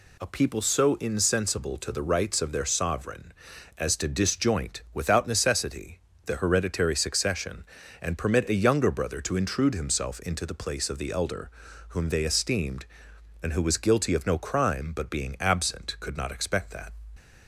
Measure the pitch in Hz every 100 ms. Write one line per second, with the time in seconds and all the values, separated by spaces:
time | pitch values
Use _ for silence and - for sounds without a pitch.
0 | - - - - 135 110 - - 143 -
1 | 113 107 - 117 104 - 67 65 - 73
2 | 76 87 107 - 78 71 71 - 87 71
3 | - - - - - - - - 80 -
4 | 78 71 98 - 117 101 57 - - -
5 | 69 107 117 113 131 117 - 71 - -
6 | _ _ - 71 90 90 90 - 82 76
7 | - - 98 92 - - - - - -
8 | 85 87 107 120 - 104 113 147 117 71
9 | 62 65 - 90 95 - 139 104 69 -
10 | 62 - 90 80 78 78 - 71 - 71
11 | 71 87 82 50 - - - - - 90
12 | 82 80 78 - - 120 71 65 - -
13 | - - - - 80 78 80 80 107 113
14 | - 80 95 80 - 143 123 67 76 76
15 | 67 73 67 67 92 92 - - - -
16 | - 69 65 - - 98 - - - -
17 | - - - -